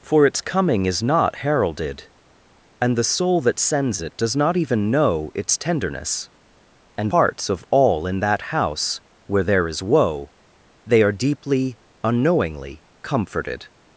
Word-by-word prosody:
For 150 -1 +4
its - - +2
coming 170 - 0
is 95 +3 -1
not 155 +7 +2
heralded, 140 - -2 0.7
and 125 0 +1
the 115 - +2
soul 180 +8 +2
that - - +1
sends 135 - +1
it 80 -2 -10
does 115 +1 -1
not 150 +5 +2
even 120 -11 0
know 130 - +1
its - - +1
tenderness, - - -3 0.7
and 105 0 -2
hearts - - +2
of - - -3
all 130 - +4
in 95 +1 -3
that 105 0 -1
house - - -1 0.3
where 100 -1 +1
there 95 -4 +2
is 80 - -5
woe 70 - +1 0.5
they 115 0 +5
are 100 -1 +4
deeply, 130 +1 -2 0.2
unknowingly 110 - 0 0.2
comforted. - - -4
115 Hz, 145 wpm, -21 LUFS, 95-145 Hz, 0.7 s, they